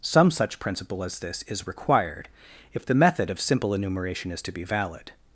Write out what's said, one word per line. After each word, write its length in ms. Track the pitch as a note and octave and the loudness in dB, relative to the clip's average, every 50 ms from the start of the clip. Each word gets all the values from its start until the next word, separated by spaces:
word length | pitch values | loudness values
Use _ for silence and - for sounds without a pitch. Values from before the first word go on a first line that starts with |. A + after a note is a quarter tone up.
Some 300 | - - - D#3+ E3+ F3+ | -8 4 6 6 6 6
such 280 | - - A#2 G#2 - - | 6 2 -2 -2 -2 -6
principle 440 | - G#2+ F#2+ - F#2 _ G2 F#2 F#2 | -6 -6 -6 -6 -6 _ -6 -4 -4
as 160 | F2+ - - | -6 -6 -8
this 240 | F#2 F2 F2 - - | -10 -10 -10 -12 -10
is 240 | - G#2+ F#2+ - | -8 -8 -8 -8
required 600 | F2+ F#2 - - - C#3+ A#2 F#2 D#2+ D2+ - - - _ _ - - - - - _ _ | -10 -12 -6 0 4 4 4 4 0 -8 -12 -16 -18 _ _ -20 -20 -20 -20 -20 _ _
if 120 | - - | -8 -2
the 100 | - B2+ | 2 4
method 340 | C3+ D#3+ F3+ E3 - G2+ E2+ | 6 6 6 6 2 -2 -2
of 100 | F#2+ - | -2 -6
simple 340 | - - C3+ A#2+ - G#2 G2+ | 0 0 0 2 2 0 0
enumeration 580 | G2 G2+ F#2+ F#2 F#2+ F2+ F#2 F2+ - - F#2 | 0 -2 -2 -2 -2 -4 -4 -6 -6 -6 -8
is 100 | F2 E2 | -8 -8
to 100 | - - | -10 -10
be 120 | E2+ E2+ F2 | -10 -10 -6
valid. 480 | F2+ G#2+ G#2 G2+ F2 D#2+ D2+ - - - _ _ _ _ | -4 -2 -2 -2 -4 -6 -12 -18 -20 -20 _ _ _ _